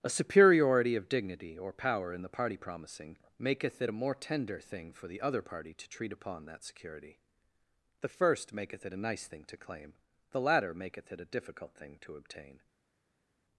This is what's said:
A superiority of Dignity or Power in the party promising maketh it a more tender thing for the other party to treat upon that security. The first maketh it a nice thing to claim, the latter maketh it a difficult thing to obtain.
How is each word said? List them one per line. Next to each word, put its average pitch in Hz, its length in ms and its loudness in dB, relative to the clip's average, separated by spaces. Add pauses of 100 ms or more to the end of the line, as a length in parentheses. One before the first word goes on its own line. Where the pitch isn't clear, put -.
A 127 60 0
superiority 139 840 8
of 98 120 -2
Dignity 90 520 -4
or 92 120 -6
Power 101 400 -2
in 90 120 -6
the - 120 -12
party 113 220 -2
promising 82 640 -12 (180)
maketh 135 460 -2
it 117 80 0
a 107 100 -6
more 131 160 -2
tender 110 460 -4
thing 82 320 -10
for 90 160 -12
the 92 100 -8
other 127 220 0
party 82 320 -10
to - 160 -18
treat 107 240 -8
upon 85 320 -10
that 78 180 -14
security. 76 560 -14 (800)
The 135 80 -4
first - 460 2
maketh 101 320 -8
it 92 80 -6
a 98 100 -4
nice 110 240 -4
thing 78 200 -16
to - 120 -14
claim, 76 380 -12 (340)
the 135 100 -2
latter 127 320 4
maketh 90 400 -10
it 87 100 -10
a 87 40 -10
difficult - 480 -8
thing 73 280 -18
to 80 120 -14
obtain. 69 480 -16 (960)